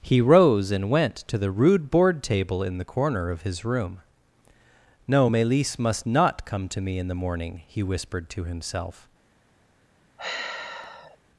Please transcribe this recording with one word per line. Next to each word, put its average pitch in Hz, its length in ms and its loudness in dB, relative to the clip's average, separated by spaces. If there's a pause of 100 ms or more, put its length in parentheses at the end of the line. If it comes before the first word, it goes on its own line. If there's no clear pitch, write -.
He 127 200 2
rose 120 500 6
and 98 180 -2
went 143 260 0 (120)
to 120 100 -4
the 98 140 0
rude 147 400 2
board 175 320 4
table 95 400 -2
in 92 140 -4
the 90 80 -6
corner 123 440 -2
of 85 120 -6
his 90 220 -6
room. 110 380 -4 (1040)
"No, 127 220 4
Mélisse 117 520 2
must 117 280 -2
not 143 380 2
come 95 240 -6
to - 120 -6
me 95 180 -4
in 90 100 -4
the 90 60 -4
morning," 87 520 -4
he 107 160 -6
whispered 92 480 -4
to 90 140 -8
himself. 85 640 -8 (2250)